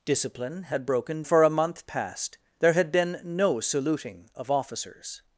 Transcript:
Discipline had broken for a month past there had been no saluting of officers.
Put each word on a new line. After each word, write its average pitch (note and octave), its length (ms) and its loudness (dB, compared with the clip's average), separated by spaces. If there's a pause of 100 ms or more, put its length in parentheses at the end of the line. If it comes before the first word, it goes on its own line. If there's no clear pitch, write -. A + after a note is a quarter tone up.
Discipline C3+ 600 -4
had C3+ 220 -6
broken C#3 400 -2
for D#3+ 180 6
a D#3 60 8
month D#3 380 -2
past - 500 -8 (220)
there E3 140 6
had E3 180 2
been F3 320 0
no F3 380 0
saluting C3 760 -4
of B2+ 160 -6
officers. A2 720 -6 (160)